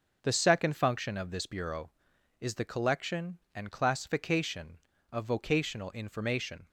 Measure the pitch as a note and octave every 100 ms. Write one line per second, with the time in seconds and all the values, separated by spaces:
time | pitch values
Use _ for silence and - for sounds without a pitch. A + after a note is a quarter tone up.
0 | _ _ - - F#3 E3+ D#3 D3 C3+ A#2+
1 | - G2+ F2+ F2+ - F#2+ E2+ D#2+ D#2 _
2 | _ _ _ _ B2 A2 A#2 B2 B2 C#3
3 | - F3 F3 F3 _ G#2 G#2 - B2+ C3
4 | - D#3+ - E3 D#3+ F2+ D#2+ E2+ _ _
5 | _ A#2 A2 A#2 - D#3 D3+ A2+ F#2+ A#2
6 | G#2+ - A2+ B2 - F#2 F#2+